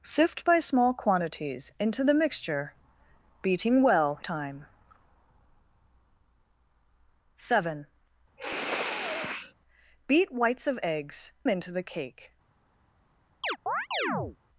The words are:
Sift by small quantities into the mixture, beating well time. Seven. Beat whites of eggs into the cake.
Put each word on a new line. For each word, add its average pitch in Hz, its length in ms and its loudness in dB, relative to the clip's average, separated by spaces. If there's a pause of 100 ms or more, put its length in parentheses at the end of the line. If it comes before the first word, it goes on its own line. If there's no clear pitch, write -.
Sift - 400 0
by 339 160 6
small 254 360 2
quantities 160 840 -2
into 220 260 0
the 294 80 6
mixture, 160 600 0 (720)
beating 226 400 4
well 156 400 4
time. 143 420 -6 (2750)
Seven. 165 500 0 (2250)
Beat 311 240 2
whites 247 380 -2
of 254 140 -2
eggs 151 500 -6 (160)
into 180 220 -2
the 180 140 -4
cake. - 480 -12 (2250)